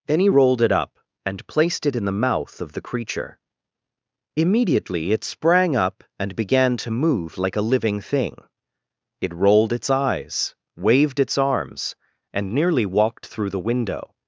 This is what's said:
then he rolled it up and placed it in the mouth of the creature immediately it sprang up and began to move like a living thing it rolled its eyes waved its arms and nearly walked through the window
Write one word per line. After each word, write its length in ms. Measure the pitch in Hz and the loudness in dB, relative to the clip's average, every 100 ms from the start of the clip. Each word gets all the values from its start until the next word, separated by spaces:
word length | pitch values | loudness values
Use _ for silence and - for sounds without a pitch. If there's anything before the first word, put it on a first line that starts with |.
| - | -2
then 120 | 160 | 2
he 100 | 196 | 4
rolled 360 | 139 131 127 | 6 4 4
it 100 | 113 | 2
up 260 | 92 73 _ _ _ | 2 -2 _ _ _
and 220 | 98 98 - | -8 -8 -6
placed 400 | - 170 - 147 | 0 0 0 -2
it 100 | 123 | -2
in 80 | |
the 80 | 101 | -2
mouth 480 | 98 127 90 73 - | 0 0 -2 -6 -10
of 120 | 80 | -10
the 80 | 85 | -8
creature 580 | - 123 110 - - - _ _ _ _ _ _ _ _ _ - | -8 -8 -6 -8 -8 -12 _ _ _ _ _ _ _ _ _ -2
immediately 760 | 165 220 208 120 - 87 82 | 2 2 2 0 0 -4 0
it 120 | 107 | -2
sprang 500 | - - 160 180 185 | -4 -2 2 2 2
up 300 | 127 92 _ - _ | 0 0 _ -20 _
and 180 | 98 92 | -6 -4
began 400 | 98 131 127 123 | 0 2 2 0
to 120 | 117 | -4
move 480 | 113 160 117 82 - | -2 0 0 -4 -4
like 180 | 95 107 | -4 -2
a 40 | |
living 400 | 110 123 110 104 | 0 0 0 -4
thing 360 | - 143 92 - _ _ _ _ _ _ _ _ | -2 -2 -2 -8 _ _ _ _ _ _ _ _
it 140 | 90 | -6
rolled 380 | 85 98 107 110 | 2 4 6 4
its 180 | 117 - | -2 -2
eyes 640 | 135 135 85 71 - - _ _ - | 0 0 -2 -4 -8 -8 _ _ -2
waved 420 | 95 131 147 131 | 2 4 2 0
its 180 | 131 - | 0 0
arms 600 | 139 117 69 65 - - _ _ _ | 0 -2 -4 -10 -12 -14 _ _ _
and 220 | 98 98 | -6 -2
nearly 320 | 120 175 147 101 | 0 0 0 0
walked 400 | 95 110 - - | 2 0 -2 -14
through 240 | - 101 | -6 -4
the 80 | 95 | -2
window 560 | 95 123 104 76 - _ | -2 -2 -2 -6 -10 _